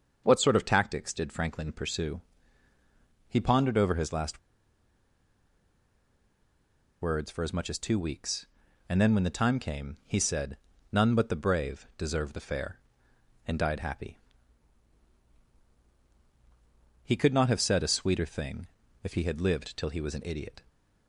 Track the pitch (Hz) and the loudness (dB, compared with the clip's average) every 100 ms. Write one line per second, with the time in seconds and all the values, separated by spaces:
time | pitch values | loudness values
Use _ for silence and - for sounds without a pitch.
0 | _ _ - - 143 107 - 202 196 - | _ _ 4 6 6 4 6 4 4 -4
1 | - - 78 - 82 - 78 - 73 - | -6 -6 -4 -2 -4 -4 -8 -6 -6 -4
2 | 78 71 _ _ _ _ _ _ _ _ | -4 -6 _ _ _ _ _ _ _ _
3 | _ _ _ 120 113 127 135 110 98 82 | _ _ _ 0 4 4 4 4 4 2
4 | 78 80 78 - _ _ _ _ _ _ | 0 -2 -4 -8 _ _ _ _ _ _
5 | _ _ _ _ _ _ _ _ _ _ | _ _ _ _ _ _ _ _ _ _
6 | _ _ _ _ _ _ _ _ _ _ | _ _ _ _ _ _ _ _ _ _
7 | 85 78 73 - 82 87 85 - - 113 | -2 -2 -4 -6 -4 -4 -4 -8 -2 -2
8 | 82 - - - - _ _ _ - 90 | -2 -6 -8 -8 -10 _ _ _ -2 2
9 | 107 107 90 - 117 127 - 73 71 76 | 4 4 2 0 0 0 -4 -8 -8 -12
10 | _ 104 - 80 69 69 _ _ _ 101 | _ -2 0 -2 -6 -10 _ _ _ 2
11 | 110 117 113 85 98 87 69 69 - - | 4 4 2 0 2 0 0 -8 -16 -8
12 | 80 80 71 - - 69 - - _ _ | -4 -2 -4 -8 -6 -6 -6 -12 _ _
13 | _ _ _ _ - 80 80 76 85 - | _ _ _ _ -6 -2 0 -2 -6 -8
14 | - - _ _ _ _ _ _ _ _ | -12 -14 _ _ _ _ _ _ _ _
15 | _ _ _ _ _ _ _ _ _ _ | _ _ _ _ _ _ _ _ _ _
16 | _ _ _ _ _ _ _ _ _ _ | _ _ _ _ _ _ _ _ _ _
17 | - 120 143 131 127 104 - 95 78 - | -4 2 4 4 2 2 2 2 2 -2
18 | 95 92 82 - 69 78 87 _ _ _ | 0 0 -2 -6 -8 -10 -14 _ _ _
19 | - - 85 78 95 80 - - 78 80 | -6 -4 -4 -2 0 0 -4 -8 -6 -4
20 | 76 73 85 76 - - _ _ _ _ | -6 -6 -8 -8 -10 -16 _ _ _ _